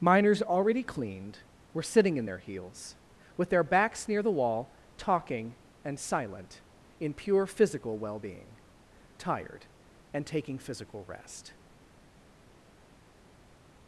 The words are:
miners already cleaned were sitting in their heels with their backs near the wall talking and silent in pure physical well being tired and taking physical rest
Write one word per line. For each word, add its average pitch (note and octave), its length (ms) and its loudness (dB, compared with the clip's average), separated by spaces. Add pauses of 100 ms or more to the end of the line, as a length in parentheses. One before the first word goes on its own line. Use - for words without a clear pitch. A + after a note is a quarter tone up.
miners G3+ 380 6
already G#3+ 400 4
cleaned G#2 600 -8 (320)
were D#3+ 100 -4
sitting F#3+ 340 4
in A#2 80 -2
their F#2+ 140 -6
heels F#2 580 -12 (400)
with F3+ 140 0
their F3 160 4
backs G3 420 2
near G#3 160 0
the A3 80 2
wall A#2+ 420 0 (240)
talking B2 600 -2 (260)
and C#3+ 160 -6
silent G2+ 640 -6 (400)
in D3 120 -4
pure G3 320 2
physical D3 540 0
well G#2+ 220 -6
being - 420 -14 (560)
tired - 500 -6 (460)
and D3 140 -4
taking C#3+ 320 -6
physical G#2+ 480 -12
rest - 480 -16 (2250)